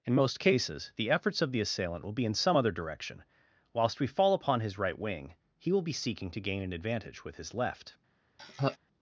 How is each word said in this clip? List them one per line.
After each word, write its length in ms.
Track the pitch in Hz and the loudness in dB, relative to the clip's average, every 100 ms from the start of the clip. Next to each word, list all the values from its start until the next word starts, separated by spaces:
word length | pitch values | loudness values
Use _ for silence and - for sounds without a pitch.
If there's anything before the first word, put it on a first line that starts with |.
In 120 | - | 4
most 240 | 127 135 - | 4 4 4
cases, 540 | 190 127 - 73 - | 2 4 0 -8 -10
the 160 | - 110 | -6 0
efforts 320 | 165 214 - | 2 2 0
of 80 | 151 | 0
the 100 | 123 | 0
assailant 420 | - - 90 85 | 0 0 -2 -4
will 80 | 101 | -4
be 140 | 110 | -2
in 80 | 113 | 0
some 240 | 107 185 | 2 4
other 160 | 160 117 | 4 4
direction; 540 | 90 80 73 - - _ _ _ _ _ | 0 -6 -8 -10 -12 _ _ _ _ _
whilst 260 | 117 113 - | 2 2 2
we 80 | 131 | -2
fall 260 | - 196 | 4 4
upon 280 | 190 - 123 | 4 2 0
his 180 | 110 95 | 0 -2
right 180 | 95 76 | -2 -2
wing, 380 | 107 85 71 - _ _ | -4 -6 -10 -18 _ _
he 160 | 165 | 0
will 100 | 196 | 0
be 80 | 170 | 0
seeking 400 | 131 123 107 92 | -4 -4 -4 -6
to 100 | 107 | -6
gain 220 | 98 98 | -4 -4
an 80 | 92 | -4
advantage 540 | 87 101 117 - - | -4 -4 -4 -6 -14
with 100 | - | -14
his 180 | - - | -12 -10
left. 440 | 110 120 - - - _ _ _ _ - - 139 - _ _ | -4 -4 -4 -16 -20 _ _ _ _ -20 -2 -2 -2 _ _